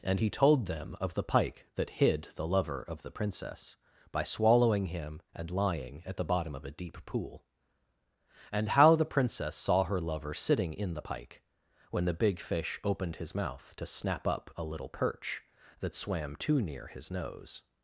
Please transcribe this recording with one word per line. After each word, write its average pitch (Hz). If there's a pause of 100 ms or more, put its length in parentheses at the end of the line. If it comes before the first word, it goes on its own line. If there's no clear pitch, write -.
And 95
he 107
told 135
them 80
of 92
the 98
pike -
that -
hid 80
the 78
lover 80
of 80
the 73
princess - (360)
by 80
swallowing 110
him 78 (140)
and 82
lying 87
at 98
the 90
bottom 80
of 69
a 71
deep -
pool, - (1080)
and 104
how 156
the 156
princess 117
saw 95
her 92
lover 78
sitting 101
in 95
the 80
pike, - (500)
when 90
the 87
big 95
fish -
opened 95
his -
mouth 78
to 87
snap 90
up -
a 85
little 78
perch - (360)
that 90
swam 76
too 151
near 73
his -
nose. 64 (220)